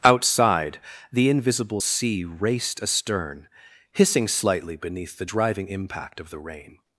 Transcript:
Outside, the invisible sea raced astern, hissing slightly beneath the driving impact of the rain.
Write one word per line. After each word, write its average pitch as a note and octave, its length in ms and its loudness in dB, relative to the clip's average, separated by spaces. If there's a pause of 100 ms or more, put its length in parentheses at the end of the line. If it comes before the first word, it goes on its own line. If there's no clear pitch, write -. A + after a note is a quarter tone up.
Outside, A2+ 760 4 (340)
the B2+ 160 4
invisible A#2+ 540 0
sea G#2 440 -2
raced G2+ 600 -2
astern, D#2+ 640 -4 (440)
hissing D3 360 4
slightly F2+ 480 0
beneath F2 420 -8
the F#2 80 -6
driving G2+ 460 -2
impact F#2+ 500 -10
of D#2+ 120 -14
the D#2+ 80 -12
rain. D#2 400 -16 (200)